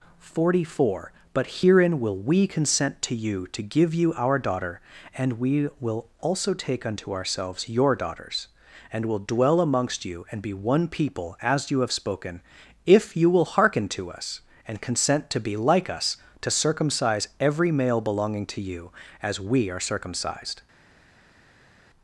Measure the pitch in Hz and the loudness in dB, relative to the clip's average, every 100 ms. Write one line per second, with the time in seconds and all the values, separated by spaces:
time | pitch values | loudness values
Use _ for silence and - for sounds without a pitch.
0 | - _ - - 170 180 160 - 127 90 | -20 _ -8 0 2 2 0 0 0 0
1 | 85 _ _ 135 123 - 185 185 175 156 | -10 _ _ -2 -2 2 6 8 6 2
2 | 110 95 107 185 196 - 147 - 139 - | -2 -2 2 2 2 2 0 2 0 -4
3 | - 120 110 98 90 - 104 147 170 165 | -6 -4 -2 -2 -6 -10 -2 2 2 2
4 | 170 139 123 135 110 92 90 87 - - | 0 0 0 2 0 -2 -4 -8 -18 -20
5 | - - 131 113 127 147 143 - 117 110 | -16 -4 -2 0 0 0 -2 -4 -4 -4
6 | - _ 160 185 - 185 - 127 117 104 | -6 _ -2 0 -2 -2 -2 -4 -4 -6
7 | - 95 92 - 92 92 - 113 139 110 | -6 -6 -4 -6 -6 -8 -4 2 4 2
8 | 87 80 - - - _ - - - 113 | -2 -8 -10 -10 -10 _ -20 -20 -8 -4
9 | 113 107 98 117 131 170 165 131 123 - | -2 -2 -2 2 4 4 2 0 -2 -6
10 | 98 85 - 113 104 98 104 147 170 - | -8 -10 -10 -8 -8 -4 0 2 0 -2
11 | 139 - 85 - 117 139 - 135 123 - | -4 -2 -10 -4 0 0 0 0 0 -2
12 | 110 95 92 87 _ - - _ - 208 | -4 -6 -8 -12 _ -20 -20 _ 6 6
13 | - 160 165 180 156 - 208 - 101 - | 6 2 4 4 4 4 4 2 -4 -6
14 | 87 87 - - _ - - 107 - 120 | -10 -12 -12 -14 _ -18 -10 -8 -4 -2
15 | - 147 - 123 107 104 120 180 180 80 | 2 0 0 -4 -4 0 2 2 0 -6
16 | - - - _ - - 151 156 156 - | -6 -6 -14 _ -4 0 0 0 0 0
17 | 120 107 - _ 139 151 175 147 127 117 | 0 0 -4 _ 0 2 2 2 2 2
18 | 110 104 104 104 101 - 95 87 87 - | 0 0 -2 -2 -6 -6 -8 -8 -12 -20
19 | - - 104 98 95 131 98 90 - 104 | -20 -8 -6 -4 0 0 0 -4 -4 -4
20 | 92 87 82 80 - - _ _ _ _ | -4 -6 -6 -8 -12 -14 _ _ _ _
21 | _ _ _ _ _ _ _ _ _ _ | _ _ _ _ _ _ _ _ _ _